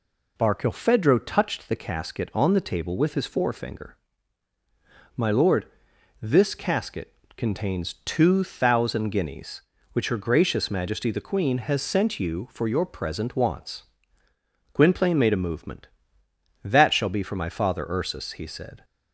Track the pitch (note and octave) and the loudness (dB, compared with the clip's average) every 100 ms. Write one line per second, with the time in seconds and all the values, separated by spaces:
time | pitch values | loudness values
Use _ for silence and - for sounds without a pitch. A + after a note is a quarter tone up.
0 | _ _ _ _ A2+ G2+ B2 - - A#3+ | _ _ _ _ 0 2 -2 -2 2 4
1 | D#3+ A#2+ - - G#3+ - - - - E2 | 4 2 2 0 0 -6 -6 -6 -4 -6
2 | D#2+ - F2+ A2 D3 G3 - F2+ D#2+ F#2 | -6 -6 -4 0 2 2 0 -4 -2 -2
3 | D#3 - - - F3+ - B2+ - - _ | -2 -2 -4 -4 -4 -4 -10 -12 -16 _
4 | _ _ _ _ _ _ _ _ _ - | _ _ _ _ _ _ _ _ _ -20
5 | - - A2+ G#2+ F3 C3+ - _ _ _ | -14 -4 0 2 4 2 -2 _ _ _
6 | _ _ G#2+ C#3+ G3+ - - - - - | _ _ 2 4 2 -2 -2 -2 -4 -12
7 | - _ _ - A#2 G2 G2+ F#2 E2+ - | -12 _ _ -4 -4 -2 -2 -4 -6 -8
8 | - - E3+ F#3+ F#3 - B2 A#2+ A#2 A#2 | -8 4 4 4 -2 -2 2 2 0 -2
9 | G#2+ G2 D#2+ C#2 - - _ _ _ A#2+ | -2 -2 -2 -8 -14 -18 _ _ _ -4
10 | - A#2 G#2+ B2+ F3+ A#2 - G2 F2+ G#2+ | -2 -4 2 2 4 0 -2 -4 -4 -2
11 | A#2 G#2 - G3 D#3 B2+ C3+ C#3+ - F#3+ | -2 -4 -4 -2 0 -2 -2 -2 0 0
12 | G#3+ - F2 E2+ A#2 - A2+ B2+ F#3 - | 0 -2 -4 -4 -8 -4 -2 0 -4 -4
13 | D#2+ F2 A#2 - A#2 D2 - - _ _ | -6 -4 -4 0 0 -2 -12 -18 _ _
14 | _ _ _ _ _ _ _ - D#3+ F3+ | _ _ _ _ _ _ _ 4 4 6
15 | F3+ E3 A2+ G2+ F2 D#2 - - - _ | 2 4 4 2 0 -4 -8 -16 -20 _
16 | _ _ _ _ _ _ G2+ B2+ D3+ - | _ _ _ _ _ _ 2 6 6 4
17 | G2+ G2+ F#2 G2 E2 - G2 F2 - F#2 | 0 -2 -4 -4 -6 -2 -2 0 -2 -2
18 | - D2 - - D#2 - - - _ _ | -4 -8 -12 -10 -12 -10 -14 -16 _ _
19 | _ | _